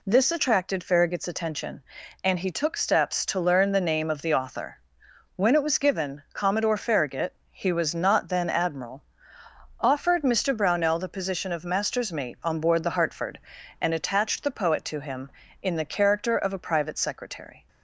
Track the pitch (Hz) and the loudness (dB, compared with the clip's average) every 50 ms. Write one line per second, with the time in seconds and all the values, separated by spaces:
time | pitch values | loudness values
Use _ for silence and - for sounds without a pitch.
0 | _ 196 202 262 262 - 339 320 - 269 226 190 180 - 196 185 - - 185 170 | _ 6 4 4 4 4 0 0 2 2 2 2 2 0 -4 -4 0 2 4 4
1 | 175 170 175 165 - - 160 - 175 165 156 - - 143 139 143 _ - - - | 4 4 0 -4 -4 -6 -6 -4 -4 -4 -4 -4 -6 -8 -10 -12 _ -20 -20 -20
2 | - - - _ - 190 185 170 180 190 - - 277 320 - - - - 190 160 | -18 -20 -18 _ -2 0 0 0 -2 -4 -2 0 -2 -2 -2 -4 0 2 4 4
3 | 147 - - - - - - 190 170 175 175 185 196 202 196 196 180 165 160 156 | 4 2 -2 -6 -4 -2 -2 0 2 4 4 4 4 4 2 2 2 2 0 0
4 | 156 160 156 143 156 165 151 135 131 127 - - 78 64 - _ _ _ _ _ | 0 -2 -2 -2 0 2 2 2 0 -2 -8 -8 -8 -8 -12 _ _ _ _ _
5 | - - - - _ _ _ - 185 226 262 302 277 302 - - - 285 233 170 | -20 -20 -20 -20 _ _ _ 0 2 4 4 4 2 0 -2 2 2 2 2 2
6 | 151 139 139 147 _ _ _ - 208 196 208 220 220 220 214 208 - - 226 190 | -2 -4 -4 -10 _ _ _ -2 0 0 2 2 2 0 0 0 0 2 2 2
7 | 151 135 - 131 165 185 _ _ _ _ _ - - 185 175 170 165 156 - 170 | 2 0 0 -2 -4 -4 _ _ _ _ _ -4 -2 0 0 0 -2 -2 -2 0
8 | 170 190 214 220 - 160 185 180 175 175 - 156 175 175 143 135 127 117 127 143 | 2 2 2 2 0 0 -2 -2 0 0 0 0 0 -2 -4 -6 -10 -10 -12 -16
9 | _ _ _ _ - - - - - - - - - - - - - 233 285 277 | _ _ _ _ -20 -20 -20 -20 -20 -20 -20 -20 -20 -20 -8 0 2 2 2 2
10 | - 349 349 339 294 262 240 - - 277 254 208 208 180 175 175 165 160 165 170 | 2 2 2 2 2 2 0 2 0 -2 0 2 2 2 2 2 2 2 0 0
11 | 185 180 - 196 180 185 185 - - 185 175 160 165 175 175 196 208 - - 247 | -2 -6 -6 -6 -4 -4 -4 -4 -2 -4 -4 -4 -2 -2 -2 0 -2 -2 -2 -2
12 | 233 202 175 151 131 123 - _ - 165 160 160 160 170 165 165 160 175 165 180 | -4 -2 -4 -4 -6 -6 -10 _ -4 -2 -2 2 2 2 2 2 0 0 2 2
13 | 165 156 - - 120 107 - - - - - - - - - _ - 165 165 160 | 0 0 0 -6 -6 -6 -6 -12 -20 -20 -20 -20 -20 -20 -8 _ -2 -2 -2 -2
14 | - - 196 202 214 202 - - - 285 - - 208 170 156 - - - 160 147 | -4 0 0 0 0 0 -4 -4 -4 -6 -4 0 0 0 0 0 -2 -6 -8 -6
15 | 135 143 131 127 135 - - - - - - - - 190 170 160 156 - - - | -6 -6 -8 -8 -10 -12 -16 -20 -20 -20 -20 -6 -4 -2 -2 -2 -4 -4 0 2
16 | 202 202 208 208 - 240 233 - - 196 196 180 - - 170 156 143 151 151 - | 2 2 2 2 0 -2 0 0 0 -2 -4 -6 -4 0 0 0 0 -2 -4 -4
17 | - 151 - - - - - - - - - - _ _ _ _ | -4 -6 -6 -8 -12 -12 -12 -14 -14 -16 -18 -20 _ _ _ _